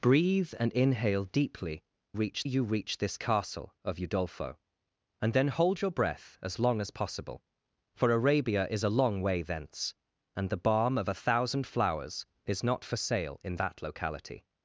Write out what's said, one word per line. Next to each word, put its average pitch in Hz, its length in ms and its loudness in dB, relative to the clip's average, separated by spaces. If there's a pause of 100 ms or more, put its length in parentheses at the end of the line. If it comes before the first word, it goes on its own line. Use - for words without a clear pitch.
Breathe 175 580 4
and - 140 2
inhale 117 520 2
deeply 92 580 -2 (280)
reach 104 340 -4
you 131 220 0
reach 107 340 -2
this - 200 -2
castle - 640 -2
of 92 140 -2
Udolpho, 90 580 -2 (640)
and 110 120 2
then 135 160 2
hold 175 320 2
your 190 120 -2
breath - 500 -2
as 95 160 -6
long 117 220 2
as 101 100 -4
possible, 76 520 -8 (520)
for 120 160 4
Arabia 117 600 4
is 104 120 -2
a 107 80 2
long 107 320 2
way 92 200 0
thence, 78 520 -8 (420)
and 98 140 -2
the 98 120 -4
balm 117 360 2
of 98 100 -2
a 98 60 -2
thousand 123 540 0
flowers 78 580 -2 (200)
is 104 180 -2
not 120 200 -2
for - 120 -4
sale 82 480 -2
in 90 120 -4
that 90 280 -4
locality. 78 600 -6 (200)